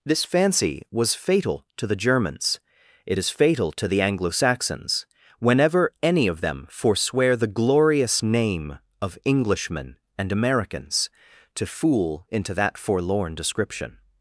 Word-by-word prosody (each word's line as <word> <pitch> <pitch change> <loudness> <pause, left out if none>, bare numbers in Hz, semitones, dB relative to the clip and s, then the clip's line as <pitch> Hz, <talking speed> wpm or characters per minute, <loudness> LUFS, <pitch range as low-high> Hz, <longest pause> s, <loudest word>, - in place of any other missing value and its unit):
This 155 +1 +1
fancy 185 +1 +2
was 115 -1 +2
fatal 190 +1 -1
to - - -4
the 105 -1 -1
Germans; 120 +2 +1 0.5
it 95 - -2
is 95 - +1
fatal 150 +2 +2
to 105 - -4
the 95 +1 +1
Anglo 95 -3 0
Saxons, 125 +8 0 0.3
whenever 150 +9 +4
any 160 -4 +3
of 85 -3 -3
them 70 -5 -5
forswear 125 0 +2
the 115 -1 -1
glorious 135 +4 +3
name 105 - -1 0.2
of 95 -3 -6
Englishmen 95 - -1 0.2
and 95 0 -4
Americans 120 +1 0 0.5
to - - -3
fool 80 +3 -1
into 105 -3 -4
that 100 +1 -1
forlorn 90 -1 -2
description. 80 0 -4
110 Hz, 135 wpm, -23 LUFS, 95-130 Hz, 0.5 s, whenever